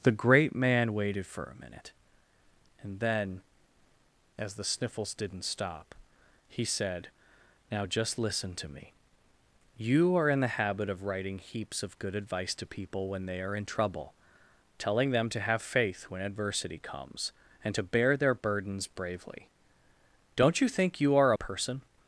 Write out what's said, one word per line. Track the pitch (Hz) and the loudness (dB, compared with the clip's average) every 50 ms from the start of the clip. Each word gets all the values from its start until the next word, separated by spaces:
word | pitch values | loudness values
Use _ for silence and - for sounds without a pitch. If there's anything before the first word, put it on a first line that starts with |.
| - | 6
The | 131 | 4
great | 110 101 - 120 127 143 156 - - | 4 4 6 6 8 8 6 4 0
man | 127 127 127 123 120 117 113 107 | 0 2 4 4 4 2 2 0
waited | 107 104 101 98 98 92 | 0 -2 0 -2 -4 -6
for | - - - 76 - - | -6 -8 -10 -10 -10 -12
a | - - | -18 -18
minute, | 58 57 - - - _ _ _ _ _ _ _ _ _ _ _ _ _ _ _ _ _ _ | -18 -18 -18 -18 -20 _ _ _ _ _ _ _ _ _ _ _ _ _ _ _ _ _ _
and | - 101 98 95 | -12 -10 -6 -2
then, | 113 113 113 107 104 95 92 98 _ _ _ _ _ _ _ _ _ _ _ _ _ _ _ _ _ _ _ | -2 0 0 0 -2 -2 -6 -10 _ _ _ _ _ _ _ _ _ _ _ _ _ _ _ _ _ _ _
as | - 107 101 101 | -10 -10 -8 -8
the | 107 98 | -6 -4
sniffles | - - - 127 113 - - 104 - - | -4 -4 -4 -4 -6 -4 -6 -6 -6 -6
didn't | - 110 95 92 90 - | -6 -6 -6 -6 -8 -8
stop, | - - - 104 90 82 78 - _ - - - _ _ _ _ _ _ _ _ | -8 -4 -4 -6 -6 -6 -10 -14 _ -20 -20 -20 _ _ _ _ _ _ _ _
he | _ - - 117 | _ -6 -4 -2
said, | - - - 107 95 90 87 87 - _ _ _ _ - _ - _ _ _ _ _ | -2 -2 -2 -2 -4 -4 -6 -10 -12 _ _ _ _ -20 _ -20 _ _ _ _ _
"Now | 107 104 101 | -4 -4 -2
just | 92 - 110 113 - - | 0 0 0 0 0 -2
listen | - 113 104 - - - 92 87 | -2 -2 0 -2 -2 -4 -6 -8
to | - - 76 | -8 -10 -10
me. | 69 67 - - _ _ _ _ _ _ _ _ _ _ _ _ _ _ _ _ _ | -12 -14 -16 -18 _ _ _ _ _ _ _ _ _ _ _ _ _ _ _ _ _
You | - 110 113 131 156 170 180 180 | -6 0 4 4 6 6 6 4
are | 175 156 | 4 4
in | 147 139 139 | 4 4 4
the | 131 117 - | 2 2 2
habit | - 107 104 101 98 104 98 | 0 0 0 2 0 -2 -2
of | 98 92 98 | -2 -4 -4
writing | 101 95 95 95 98 95 | -4 -4 -2 -4 -4 -6
heaps | 92 - - - 113 104 - - - - | -8 -10 -10 -8 -8 -8 -6 -6 -8 -8
of | 95 - _ | -8 -8 _
good | - 98 92 | -6 -4 -4
advice | 104 101 - 92 92 92 - - | -4 -4 -4 -4 -4 -4 -4 -6
to | - 104 | -8 -8
people | - - - 95 - - 98 95 95 | -10 -10 -10 -10 -6 -4 -4 -4 -2
when | 98 95 92 | -4 -4 -4
they | 92 90 90 | -6 -6 -4
are | 92 98 101 | -4 -4 -4
in | 104 104 | -4 -6
trouble, | - - - 110 101 82 80 73 - _ _ _ - _ _ - _ _ _ _ _ _ _ | -4 0 0 0 0 0 -6 -10 -12 _ _ _ -20 _ _ -20 _ _ _ _ _ _ _
telling | - 104 104 117 135 139 | -2 2 2 4 4 4
them | 127 117 113 113 | 2 2 2 0
to | - 110 | -2 -4
have | 98 110 113 113 | 0 0 0 0
faith | - - - 127 120 98 92 - - | -2 0 2 2 2 2 0 -6 -12
when | - 87 92 | -10 -6 -4
adversity | 95 101 98 104 104 104 98 - - 90 85 82 | -4 -4 -4 -4 -4 -2 -2 -2 -4 -4 -8 -8
comes, | - - - 69 67 - - - - - _ _ _ - - _ - | -10 -10 -10 -10 -12 -12 -10 -8 -8 -8 _ _ _ -20 -20 _ -4
and | 110 98 | -2 0
to | 113 98 | 0 -2
bear | 90 - 117 120 131 143 | 2 2 4 4 4 4
their | 135 143 135 123 | 4 4 2 2
burdens | - - 107 101 104 95 101 98 98 92 | 2 0 0 0 0 -2 -4 -6 -6 -6
bravely. | - _ 95 92 87 90 90 - - - - - _ _ _ _ _ _ _ _ _ _ _ _ _ _ _ _ _ _ | -8 _ -8 -6 -6 -6 -8 -10 -14 -16 -16 -18 _ _ _ _ _ _ _ _ _ _ _ _ _ _ _ _ _ _
Don't | - 123 151 170 - | 6 6 6 6 4
you | 277 240 | 2 2
think | - - 185 180 - - | 4 2 2 2 2 2
you | 143 143 139 | 4 6 8
are | 139 139 131 110 | 8 8 6 6
person? | - - - 98 - - - 127 135 - _ _ _ _ | 4 0 -6 -4 -4 -4 -4 -4 -6 -8 _ _ _ _